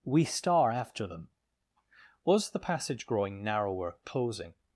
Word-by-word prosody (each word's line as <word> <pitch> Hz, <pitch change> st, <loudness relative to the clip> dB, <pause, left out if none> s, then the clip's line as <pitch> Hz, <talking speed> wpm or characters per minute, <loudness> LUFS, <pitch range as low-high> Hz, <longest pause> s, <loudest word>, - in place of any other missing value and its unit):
We 155 Hz, +5 st, +4 dB
star 170 Hz, -7 st, +4 dB
after 120 Hz, -2 st, -4 dB
them. 85 Hz, -4 st, -12 dB, 1.0 s
Was 205 Hz, +4 st, +5 dB
the 210 Hz, -, -3 dB
passage 160 Hz, -9 st, -3 dB
growing 100 Hz, 0 st, -2 dB
narrower 100 Hz, -5 st, -1 dB
closing? 115 Hz, -10 st, -4 dB
115 Hz, 125 wpm, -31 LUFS, 100-160 Hz, 1.0 s, Was